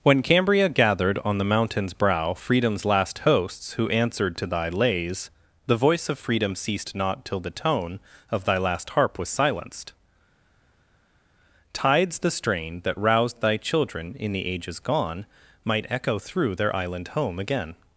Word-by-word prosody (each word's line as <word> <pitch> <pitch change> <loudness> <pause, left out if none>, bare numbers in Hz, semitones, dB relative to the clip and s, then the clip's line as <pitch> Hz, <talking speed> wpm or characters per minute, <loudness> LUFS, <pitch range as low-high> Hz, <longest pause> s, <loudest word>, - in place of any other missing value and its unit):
When 140 -3 +6
Cambria 195 +5 +6
gathered 100 - +3
on 105 -1 -1
the 100 - 0
mountain's 105 -2 0
brow 95 -5 +1
Freedom's 120 -4 0
last 100 -4 +2
hosts, - - +1
who 115 - -1
answered 115 -6 0
to 100 - -4
thy 85 -1 -2
lays: 90 -2 -1 0.4
The 120 - +5
voice 155 +8 +2
of 150 - -1
freedom 110 -7 -1
ceased 100 +2 -5
not 95 -1 -2
till 100 - -5
the 90 -1 -8
tone 95 - -2 0.3
Of 105 -4 -2
thy 95 -2 +3
last 90 -2 -2
harp - - +1
was - - -4
silenced; - - -2 1.8
tides 165 +6 +3
the 175 - +1
strain 85 - -3
That 90 - -3
roused 115 +3 +3
thy 110 0 +3
children 110 - -2
in 105 -2 -4
the 95 -1 -3
ages 90 -2 -6
gone 90 +6 -2 0.4
Might 110 -1 0
echo 120 -4 -1
through 110 - -2
their 105 0 0
island 90 -1 -5
home 120 - -3
again. 100 - -4
105 Hz, 160 wpm, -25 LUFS, 90-120 Hz, 1.8 s, When